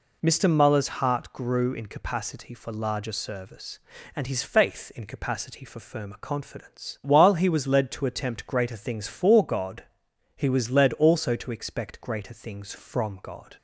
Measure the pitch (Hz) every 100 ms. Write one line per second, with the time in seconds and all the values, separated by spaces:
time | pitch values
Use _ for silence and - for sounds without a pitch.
0 | _ _ 160 160 185 156 147 143 139 -
1 | 131 123 - - 120 123 123 127 104 120
2 | - 117 - 123 - 120 - 107 110 107
3 | 107 101 - 101 95 - - - _ -
4 | - - 131 127 - 220 131 - - -
5 | - - - 82 - - 135 117 - 113
6 | 101 98 - 143 - 101 - - - -
7 | - 143 185 170 185 160 131 139 131 -
8 | 135 - 131 113 - 127 120 107 - 113
9 | 101 - 185 226 165 107 95 107 - _
10 | _ _ _ _ 139 127 113 135 135 -
11 | 156 165 - 120 - 113 - - 107 -
12 | - 110 - - 113 101 98 - - 131
13 | 107 95 - 90 - -